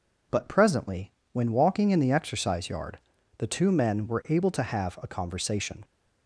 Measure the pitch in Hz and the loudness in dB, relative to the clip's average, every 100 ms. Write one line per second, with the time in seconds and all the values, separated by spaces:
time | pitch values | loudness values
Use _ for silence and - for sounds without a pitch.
0 | _ _ _ - - - 214 131 - 92 | _ _ _ -4 0 4 4 4 -4 -8
1 | 101 _ _ 123 117 113 165 190 208 185 | -10 _ _ -2 0 4 2 4 2 4
2 | 131 147 - - 107 87 - 90 76 - | 4 2 0 -4 -2 -2 -4 -8 -8 -14
3 | _ _ _ - - - 185 175 117 104 | _ _ _ -8 -6 0 2 4 2 0
4 | 107 113 - 160 190 165 123 110 92 - | -2 -4 0 0 2 0 -2 -2 -2 -6
5 | - - 87 90 - 104 - - - _ | -10 -6 -6 -4 -2 -2 -4 -10 -18 _
6 | _ _ | _ _